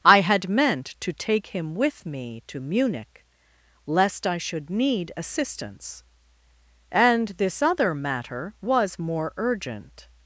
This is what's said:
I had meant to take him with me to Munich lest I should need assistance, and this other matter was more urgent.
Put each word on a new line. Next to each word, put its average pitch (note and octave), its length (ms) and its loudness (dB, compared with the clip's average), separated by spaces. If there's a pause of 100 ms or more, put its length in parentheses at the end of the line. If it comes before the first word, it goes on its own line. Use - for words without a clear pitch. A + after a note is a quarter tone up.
I G3 180 10
had F#3 280 0
meant G#3+ 500 0
to F3+ 140 -6
take G#3+ 340 -2
him D#3+ 280 -6
with C4 300 -2
me B2 420 -8
to - 120 -10
Munich D#3 680 -2 (600)
lest F#3 420 0
I F3 100 0
should D#3 320 -6
need G#3+ 480 0
assistance, - 880 -8 (880)
and A#3 380 4
this F#3+ 320 -2
other C#4+ 320 2
matter C#3 680 -6
was A3+ 380 0
more E3 380 -4
urgent. G3 720 -6 (180)